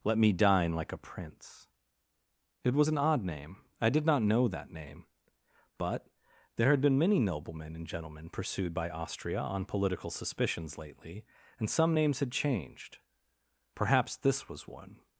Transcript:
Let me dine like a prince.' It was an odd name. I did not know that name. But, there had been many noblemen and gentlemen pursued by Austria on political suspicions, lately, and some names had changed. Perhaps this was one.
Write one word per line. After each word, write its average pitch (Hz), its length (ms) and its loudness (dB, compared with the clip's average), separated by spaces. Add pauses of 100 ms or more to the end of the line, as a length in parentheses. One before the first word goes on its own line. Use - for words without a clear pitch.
Let 107 140 2
me 107 160 6
dine 90 400 4
like 80 180 -4
a 80 60 -6
prince.' - 680 -12 (960)
It 123 100 2
was 147 160 4
an 156 100 2
odd 147 280 2
name. 78 340 -6 (220)
I 113 100 4
did 147 160 2
not 143 160 4
know 110 260 4
that 78 240 -6
name. - 340 -12 (720)
But, 90 300 -2 (480)
there 123 160 4
had 139 100 4
been 135 160 4
many 185 220 4
noblemen 80 560 -2
and 82 100 -8
gentlemen 80 440 -8
pursued 90 440 -4
by 85 160 -2
Austria 85 500 -6
on 98 260 -4
political 95 440 -2
suspicions, - 680 -6
lately, 80 480 -12 (360)
and 110 100 -2
some 165 260 2
names 151 260 2
had 127 120 -2
changed. - 680 -4 (760)
Perhaps 123 420 0
this - 320 0
was - 180 -14
one. - 360 -16 (180)